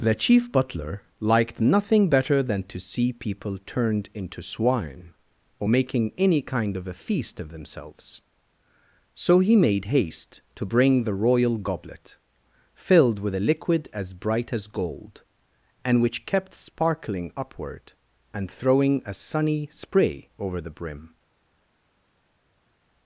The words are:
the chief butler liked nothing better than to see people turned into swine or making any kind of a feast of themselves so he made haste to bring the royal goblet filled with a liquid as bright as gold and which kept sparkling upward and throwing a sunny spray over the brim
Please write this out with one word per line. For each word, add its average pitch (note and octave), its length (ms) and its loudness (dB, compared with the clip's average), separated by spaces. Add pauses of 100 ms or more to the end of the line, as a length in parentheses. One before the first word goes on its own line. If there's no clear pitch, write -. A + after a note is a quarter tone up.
the G#2+ 140 2
chief A#3+ 360 4
butler E2 520 -2 (160)
liked A2+ 420 2
nothing G3+ 480 4
better C#3 340 2
than G#2 280 -2
to G2 100 -10
see B2 320 -2
people G2+ 480 -6
turned A2 560 -2
into F#2 260 -8
swine F2 720 -2 (460)
or G#2 100 -2
making A#2+ 520 2
any F3+ 240 4
kind G#2+ 340 -4
of F#2 100 -6
a F2+ 60 -6
feast - 480 -4
of D#2+ 80 -8
themselves - 720 -12 (960)
so F3 240 4
he G3 180 4
made G#2 300 4
haste G#2 560 -2 (140)
to G#2+ 100 -6
bring B2 400 4
the G#2+ 100 -2
royal A#2+ 460 2
goblet F2+ 580 -8 (560)
filled B2+ 460 4
with G2 160 -2
a G2 100 0
liquid D#3 480 0
as F#2+ 200 -8
bright A2 380 -2
as A2 140 -4
gold F2+ 560 -6 (640)
and B2 160 4
which - 240 -2
kept F#3+ 300 -2
sparkling G#2 800 -4
upward - 580 -10 (400)
and G2 160 -6
throwing C#3 560 2
a G2+ 80 -6
sunny D3+ 560 -2
spray F2+ 680 -2
over F#2 200 -4
the D#2+ 120 -10
brim D#2+ 420 -12 (1900)